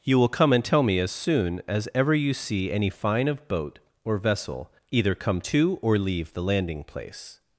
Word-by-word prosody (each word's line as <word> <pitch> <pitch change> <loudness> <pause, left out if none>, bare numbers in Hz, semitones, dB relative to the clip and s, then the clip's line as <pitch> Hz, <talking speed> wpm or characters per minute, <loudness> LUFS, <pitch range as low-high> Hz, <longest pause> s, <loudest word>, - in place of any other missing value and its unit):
You 130 -1 +3
will 120 -1 +5
come 155 +3 +4
and 120 -1 +4
tell 150 +4 +4
me 100 -8 +2
as 90 +1 -1
soon 90 - -1
as 105 +3 -2
ever 135 +5 +3
you 145 -2 +1
see 95 -7 -3
any 100 -1 0
fine 110 +6 -1
of 150 0 -3
boat 75 - -5 0.2
or 110 -1 -1
vessel 100 - -3 0.2
either 110 -6 +2
come 90 -1 -3
to 165 - +1
or 110 -2 +3
leave 90 -5 -3
the 90 - -6
landing 90 -6 -2
place. - - -13
105 Hz, 205 wpm, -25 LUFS, 95-130 Hz, 0.2 s, will